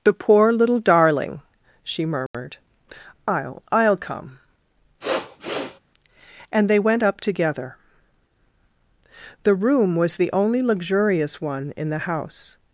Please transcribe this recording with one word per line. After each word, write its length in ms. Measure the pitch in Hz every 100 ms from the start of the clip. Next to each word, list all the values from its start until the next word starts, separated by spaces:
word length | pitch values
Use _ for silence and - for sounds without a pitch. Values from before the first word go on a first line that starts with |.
"The 100 | -
poor 380 | 196 - 208 220
little 280 | 233 233 240
darling!" 640 | 214 170 160 143 - 139 _ _ _ _
she 240 | - - 160
murmured. 500 | 147 131 120 135 - _ _ _ - - _ -
"I'll 340 | 170 - - _
I'll 260 | 220 226 190
come." 420 | - - - 131 _ _ _ _ _ _ - - - - - - 262 - _ _ _ _ - - -
And 160 | 220 202
they 100 | 208
went 240 | 214 226
up 160 | 214 196
together. 560 | - 180 160 135 127 - _ _ _ _ _ _ _ _ _ _ _ _ _ - - -
The 120 | 208
room 420 | 190 220 285 196 165
was 180 | 170
the 160 | - 180
only 320 | 190 208 247
luxurious 800 | 254 202 170 196 214 180 147 -
one 320 | 156 135 143
in 140 | - 156
the 180 | 151 185
house. 500 | 160 - - - - _